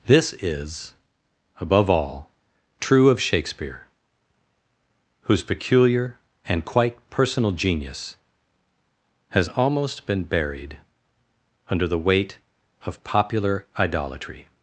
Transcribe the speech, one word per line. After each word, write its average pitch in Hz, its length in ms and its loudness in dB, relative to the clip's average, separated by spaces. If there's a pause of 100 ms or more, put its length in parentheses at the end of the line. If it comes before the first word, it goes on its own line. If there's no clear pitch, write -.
This 156 340 4
is, 78 540 -8 (640)
above 95 280 4
all, 73 440 -2 (480)
true 131 300 6
of 127 120 2
Shakespeare, - 680 -6 (1400)
whose 104 200 2
peculiar 123 760 2 (280)
and 82 180 -2
quite 120 320 0 (140)
personal 123 400 0
genius 80 640 -4 (1160)
has 87 260 0
almost 139 500 -2
been 98 160 -2
buried 73 560 -6 (920)
under 87 200 0
the 85 100 -2
weight 95 400 0 (480)
of - 160 -10
popular 101 640 -2 (120)
idolatry. 73 720 -4 (140)